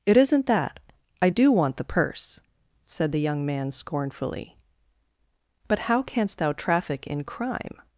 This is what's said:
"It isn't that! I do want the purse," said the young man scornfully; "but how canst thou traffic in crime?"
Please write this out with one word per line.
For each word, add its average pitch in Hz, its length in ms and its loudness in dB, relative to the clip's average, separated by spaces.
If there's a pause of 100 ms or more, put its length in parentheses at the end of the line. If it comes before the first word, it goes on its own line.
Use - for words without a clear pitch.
"It 208 120 6
isn't 269 300 4
that! 185 320 0 (420)
I 185 80 4
do 240 240 4
want 156 260 2
the 135 80 -6
purse," - 560 -2 (460)
said 160 240 -2
the 151 100 0
young 147 240 -2
man 139 260 -2
scornfully; - 840 -8 (1080)
"but 208 140 0
how 240 220 0
canst - 360 -2
thou 151 140 0
traffic 170 540 -2
in 147 180 -4
crime?" - 560 -8 (160)